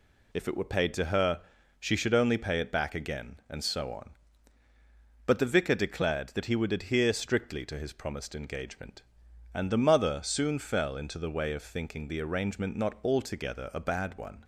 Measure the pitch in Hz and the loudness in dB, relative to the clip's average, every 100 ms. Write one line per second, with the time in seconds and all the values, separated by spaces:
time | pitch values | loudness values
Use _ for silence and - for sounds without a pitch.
0 | _ _ _ 87 - - - 98 87 85 | _ _ _ -4 -2 -4 0 2 2 2
1 | 82 98 92 85 - _ _ _ - 110 | 2 4 4 2 -6 _ _ _ -2 0
2 | 113 117 120 117 104 85 82 80 73 85 | 4 6 6 2 2 0 0 0 -2 -4
3 | 78 69 60 - - 78 - - 67 55 | -4 -6 -8 -16 -10 -4 -2 -2 -4 -8
4 | - - _ _ - _ _ _ - - | -12 -20 _ _ -20 _ _ _ -20 -20
5 | - - - 123 127 170 180 113 98 - | -20 -6 2 2 6 4 4 2 2 2
6 | 87 73 67 - 104 117 110 101 - 123 | 2 2 -2 -6 0 2 4 0 2 4
7 | 120 107 - 120 - 73 64 73 73 - | 4 2 0 0 0 -8 -6 -8 -8 -8
8 | 78 71 - 78 73 69 64 - - - | -6 -6 -8 -10 -8 -8 -8 -12 -16 -16
9 | _ - - - - 90 95 110 135 156 | _ -20 -20 -20 -8 -4 0 4 6 6
10 | 90 71 - - 147 147 - 101 73 67 | 4 0 -2 -2 0 -2 -2 0 0 -4
11 | 76 82 85 78 78 73 - 87 80 80 | -6 -4 -4 -2 -2 -4 -6 -8 -6 -8
12 | 73 80 78 90 101 98 95 95 107 - | -6 -4 -2 0 -2 -2 -4 -2 -4 -2
13 | 123 131 - - 67 62 65 - 78 87 | 0 0 0 -6 -6 -6 -6 -6 -2 -2
14 | 95 - 50 50 | -4 -6 -12 -12